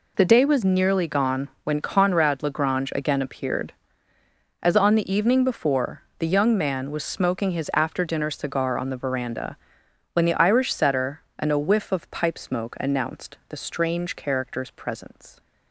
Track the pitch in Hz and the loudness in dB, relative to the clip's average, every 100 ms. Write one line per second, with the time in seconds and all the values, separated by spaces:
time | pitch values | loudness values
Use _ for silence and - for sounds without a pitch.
0 | _ - 180 233 285 285 190 185 185 196 | _ 0 6 6 6 4 4 2 2 2
1 | 165 147 131 131 143 _ - 151 - - | 0 0 2 0 -4 _ -2 -2 2 2
2 | 196 175 151 139 147 143 139 131 135 - | 4 4 2 0 -2 0 0 0 -2 -2
3 | 143 139 131 - 131 - 160 _ _ _ | 0 0 -2 -4 -4 -2 -4 _ _ _
4 | _ _ _ _ _ _ 175 180 202 220 | _ _ _ _ _ _ 2 4 4 2
5 | - 196 214 262 254 - 151 135 - 147 | 0 0 2 2 0 0 0 0 -2 -8
6 | _ _ 165 190 226 214 147 135 135 147 | _ _ 0 2 2 2 0 -2 -4 -6
7 | - - 180 185 196 170 151 - 160 - | -8 -2 -2 0 -2 -2 -2 0 0 -2
8 | 170 156 151 - 143 139 131 123 131 131 | -2 -2 -2 -4 -4 -2 0 -2 -4 -4
9 | 131 127 120 113 - - _ _ _ _ | -4 -2 -4 -4 -6 -10 _ _ _ _
10 | _ - 170 - 175 233 254 - 147 131 | _ 0 2 2 2 2 0 0 0 0
11 | 131 151 _ - 151 147 151 214 - 185 | -4 -8 _ -6 -2 0 0 -2 0 -6
12 | - - 170 - - 120 113 - 139 139 | -6 -2 -2 -2 -6 -6 -6 -4 -2 0
13 | 120 - - - _ 143 - - 165 170 | -2 -8 -16 -20 _ -12 -10 -4 -2 -2
14 | 175 - - 135 131 131 131 - - 113 | -4 -6 -2 -2 -2 -6 -8 -8 -8 -8
15 | - - - - _ _ _ | -12 -20 -20 -20 _ _ _